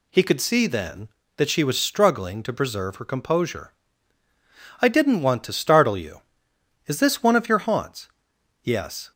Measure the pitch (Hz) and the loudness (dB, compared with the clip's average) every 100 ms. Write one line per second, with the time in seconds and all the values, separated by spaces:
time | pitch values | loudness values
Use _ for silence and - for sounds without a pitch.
0 | _ - 180 147 - 240 226 110 85 78 | _ 0 2 0 0 0 0 -2 -6 -10
1 | 110 _ _ - 143 - 143 120 - - | -18 _ _ -4 -2 0 0 0 -4 2
2 | 202 123 90 104 110 117 135 104 95 - | 2 2 -8 -8 -8 -6 -6 -4 -8 -10
3 | - 131 - 170 175 - - _ _ _ | -8 -8 -2 -2 -2 -8 -16 _ _ _
4 | _ _ _ _ _ - - - 254 285 | _ _ _ _ _ -20 -20 0 2 4
5 | 285 214 131 123 - - - 156 131 98 | 2 2 2 0 -4 -6 6 6 6 0
6 | 78 78 _ _ _ _ _ _ - 147 | -8 -16 _ _ _ _ _ _ -10 0
7 | 277 - 233 233 226 214 - 180 - - | 0 2 2 2 2 -2 0 -2 -4 -16
8 | - _ _ _ _ _ - 113 73 - | -20 _ _ _ _ _ -2 -2 -2 -12
9 | - | -14